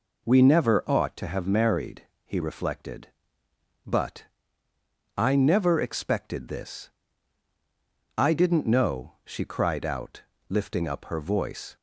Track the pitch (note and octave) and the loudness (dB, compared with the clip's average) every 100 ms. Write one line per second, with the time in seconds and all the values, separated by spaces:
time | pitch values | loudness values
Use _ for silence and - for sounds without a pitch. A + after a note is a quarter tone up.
0 | _ _ - C3 C3 D#3+ B2 G#2 - C3+ | _ _ 4 6 8 6 4 2 2 0
1 | C#2+ - D#2 F#2+ F2+ G#2 A2+ F2 A#1 G#1+ | 0 -4 -6 -4 0 2 2 0 -4 -12
2 | _ _ _ F#2 D#2 - D#2+ D2+ C#2 A1+ | _ _ _ -4 -4 -4 -6 -6 -10 -12
3 | - _ _ _ _ _ _ _ - A2 | -16 _ _ _ _ _ _ _ -4 -2
4 | B1+ - - _ _ _ _ _ _ _ | -2 -10 -20 _ _ _ _ _ _ _
5 | _ - A#2 C#3 C3+ G3+ F3+ E3+ B2 - | _ -2 2 4 4 4 2 0 -2 -6
6 | - A2 _ C#2+ B1+ C#2 G#1 - - _ | -4 -4 _ -8 -6 -10 -10 -16 -18 _
7 | _ _ _ _ _ _ _ _ _ _ | _ _ _ _ _ _ _ _ _ _
8 | _ - C#3 E3 F3 E3 A2 B2 G#2 C2 | _ -2 0 2 2 2 2 2 2 -2
9 | D2 _ - - F2+ - F#2 D#2 D#2 C2+ | -10 _ -14 -8 -6 -2 -2 0 -4 -6
10 | A#1 - _ _ _ G#2 - F#2 E2 C#2+ | -8 -16 _ _ _ -4 -2 -4 -2 -6
11 | - D#2+ D2+ G2+ B1 G1+ - - | -6 -6 -2 -2 -2 -8 -16 -18